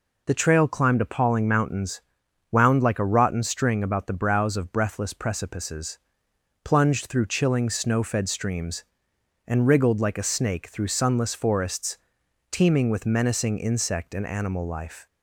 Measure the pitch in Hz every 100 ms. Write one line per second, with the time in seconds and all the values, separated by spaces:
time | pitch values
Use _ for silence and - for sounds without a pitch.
0 | _ _ - 135 - 160 156 - 131 123
1 | 110 - 120 113 110 110 104 98 95 -
2 | _ _ _ _ _ 113 120 135 120 110
3 | 101 113 120 - - - 131 107 98 101
4 | - 92 104 104 107 101 90 110 107 -
5 | 104 - 117 104 98 87 - 78 78 -
6 | _ _ _ _ _ _ - 151 143 131
7 | - 131 107 - 135 123 120 - 120 113
8 | 113 107 98 - 101 90 85 85 _ _
9 | _ _ _ _ - 123 123 147 127 107
10 | 107 101 101 - 123 87 - - 101 -
11 | 127 123 113 - 117 101 92 - - -
12 | _ _ _ _ _ - 180 151 123 107
13 | 110 113 120 113 117 107 113 120 - 87
14 | - 92 104 101 101 92 85 80 80 -
15 | - _